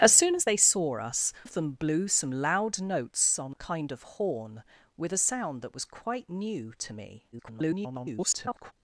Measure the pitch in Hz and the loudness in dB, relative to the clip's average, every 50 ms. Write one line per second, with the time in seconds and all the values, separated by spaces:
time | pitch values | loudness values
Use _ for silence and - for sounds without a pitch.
0 | - 220 - - 349 359 349 359 - - 208 208 - - - 202 170 143 123 107 | 10 10 10 10 8 6 4 2 2 2 4 4 4 4 4 4 0 0 0 -2
1 | 110 117 120 - - - - - - - - 185 160 147 135 - 160 151 156 165 | -4 -4 -4 -2 -4 -4 -4 -8 -18 -6 -4 -2 -2 -2 -4 -2 -2 0 2 0
2 | 196 196 - - 160 135 127 131 139 151 175 196 214 220 208 - 185 190 185 151 | 2 2 0 0 0 0 -2 0 0 0 2 0 0 -2 -2 -4 -4 -2 -2 -2
3 | 120 - - - - - - - 135 131 139 _ - - 175 165 147 139 135 - | -2 -4 -2 2 2 2 2 0 -4 -10 -10 _ -6 -6 -4 -4 -4 -6 -6 -10
4 | - - - - 208 190 143 113 110 110 107 110 - _ - - _ _ _ - | -12 -20 -4 -2 -2 0 0 -2 -6 -10 -14 -16 -18 _ -20 -20 _ _ _ -6
5 | 160 170 190 190 - - 254 254 226 165 139 120 - 117 - 131 - _ - - | -4 -2 0 0 0 0 0 -2 -4 -6 -6 -6 -10 -10 -10 -10 -12 _ -12 -8
6 | - 226 240 247 - - 175 185 208 220 214 151 110 113 113 _ - - - 107 | -6 -6 -6 -6 -6 -8 -8 -6 -4 -4 -4 -6 -8 -10 -10 _ -12 -10 -10 -12
7 | 101 95 98 107 _ _ - 117 - - 113 113 156 160 165 190 208 127 131 127 | -12 -14 -16 -20 _ _ -16 -16 -14 -14 -6 -2 0 0 0 -2 -4 -6 -6 -8
8 | 127 127 117 107 190 - - - - 247 240 - - - _ _ | -8 -6 -6 -4 -2 -2 -2 -2 -2 -6 -6 -6 -12 -20 _ _